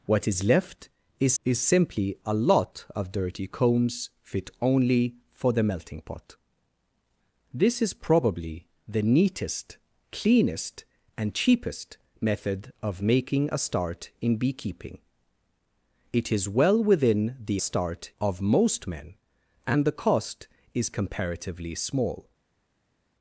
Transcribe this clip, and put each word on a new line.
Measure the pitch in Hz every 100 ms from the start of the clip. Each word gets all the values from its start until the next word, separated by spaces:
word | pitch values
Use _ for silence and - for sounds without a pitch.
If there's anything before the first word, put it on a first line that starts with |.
What | - 107 -
is | 92
left | 101 147 - - - _ _ _
is | 135 -
is | 127 123
simply | - 180 175 - 98 92
a | 107
lot | 107 131 175 92 - -
of | - 95
dirty | 101 92 - 95
combs | - 120 120 120 - - _
fit | - 98 - _
only | 127 135 123 123 120 - _
for | _ 127
the | 113
melting | 107 90 - 87
pot. | - 80 _ - _ _ _ _ _ _ _ _ _ _ _
This | 123 214 240
is | 220
probably, | - - 165 117 85 82 80 _ _ -
the | 107
neatest, | 107 135 196 - 90 - - - _ _ _
cleanest | - 208 240 131 80 - - _ _ _ -
and | 107
cheapest | - - 240 - - - - _ _
method | 110 104 104 98 104 -
of | 107 90
making | 101 127 127 139 143
a | 147
start | - 101 87 85 - _
in | 120 110
beekeeping. | 127 131 104 85 - - _ _ _ _ _ _ _ _ _ _ _
It | 123 -
is | 107 95
well | 104 165 220
within | 214 180 127 104 110 131
the | 110 98
start | - 101 87 85 - _
of | 104 92
most | 98 135 226 - -
men | 78 82 - _ _ _ _ -
and | 143
the | 147
cost | - 226 131 - - - _ _
is | 123 113
comparatively | - 98 - 90 85 - 87 85
small. | 82 - 139 107 - - _ _ _ _ _ _ _ _ _